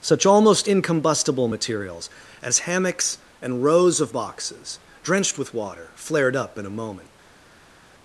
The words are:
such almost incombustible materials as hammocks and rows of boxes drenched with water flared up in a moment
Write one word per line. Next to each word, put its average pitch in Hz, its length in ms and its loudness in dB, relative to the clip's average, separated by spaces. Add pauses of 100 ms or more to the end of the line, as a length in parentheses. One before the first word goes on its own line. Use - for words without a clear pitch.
such - 220 2
almost 208 420 6
incombustible 156 840 0
materials 101 640 -6 (320)
as - 240 -2
hammocks 180 500 -2 (240)
and 127 220 -4
rows 165 360 4
of 143 160 -2
boxes - 680 -10 (240)
drenched 185 340 -2
with 139 160 -8
water 92 400 -10
flared 139 420 0
up 117 220 -4
in 104 80 -10
a 95 40 -10
moment 104 420 -10 (920)